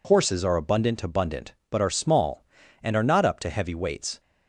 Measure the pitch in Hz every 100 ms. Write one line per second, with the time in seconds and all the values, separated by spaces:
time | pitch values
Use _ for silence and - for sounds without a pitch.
0 | - 196 - 90 92 85 76 107 117 117
1 | 90 95 90 69 - _ _ 110 98 -
2 | - 156 78 64 _ _ - _ 113 110
3 | 120 180 180 - 85 104 87 85 87 71
4 | - - _ _